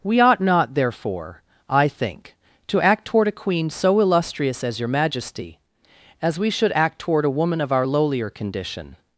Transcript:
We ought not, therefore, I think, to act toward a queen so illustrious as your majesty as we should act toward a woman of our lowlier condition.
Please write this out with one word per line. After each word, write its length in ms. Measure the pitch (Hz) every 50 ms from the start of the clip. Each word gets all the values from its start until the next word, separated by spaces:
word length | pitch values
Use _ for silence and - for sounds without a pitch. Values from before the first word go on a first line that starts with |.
| -
We 160 | 190 226 240
ought 220 | 240 254 240 -
not, 320 | 185 190 180 170 151 113 135
therefore, 680 | 147 131 123 110 - - 113 95 87 80 80 85 - _ _ _ _ _ -
I 180 | 135 139 143
think, 480 | 147 - - 131 98 78 - _ - _ _ _ _ _ _ _
to 140 | - - 180
act 240 | 156 185 214 - _
toward 220 | - - 226 214
a 40 | 208
queen 380 | 208 - - 202 180 165 160 156
so 300 | - - - 185 190 214
illustrious 640 | 214 190 175 170 170 - - - 147 135 123 - -
as 160 | 120 113 107
your 100 | 120 117
majesty 720 | 131 143 156 160 - 123 117 - _ - 92 82 80 _ _ _ _ _ _ _ _ _ - - _ _
as 160 | - 165 156
we 120 | 165 208 220
should 220 | 202 - 226 208
act 280 | - 151 160 160 - -
toward 260 | - - 165 151 147
a 60 | 143
woman 300 | 131 143 165 175 165 160
of 100 | 147 131
our 160 | 135 131 127
lowlier 420 | 131 139 147 151 147 139 123 110 101
condition. 680 | _ - 107 101 92 98 92 - - 90 78 71 67 _ _ _ _